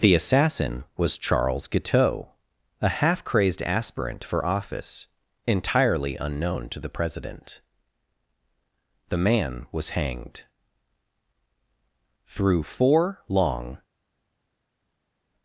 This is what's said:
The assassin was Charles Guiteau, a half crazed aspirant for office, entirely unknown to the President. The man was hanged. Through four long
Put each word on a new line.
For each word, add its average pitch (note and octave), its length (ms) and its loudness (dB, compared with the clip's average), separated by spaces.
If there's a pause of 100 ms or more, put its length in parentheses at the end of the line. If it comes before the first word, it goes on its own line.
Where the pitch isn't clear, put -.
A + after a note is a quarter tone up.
The G2 140 8
assassin D#2+ 680 2 (120)
was E2+ 220 2
Charles C2 480 0
Guiteau, F2 640 0 (520)
a G#2 60 2
half D#3+ 360 0
crazed G2 380 2
aspirant - 640 -4
for - 200 -2
office, - 640 -4 (400)
entirely F#2 720 0
unknown D2 520 -4
to - 100 -10
the D2 100 -8
President. - 720 -8 (1500)
The F2 100 0
man E2+ 520 0
was D#2 180 -2
hanged. B1+ 560 -6 (1800)
Through F#2 380 2
four D#3+ 640 2
long C2 480 0 (1700)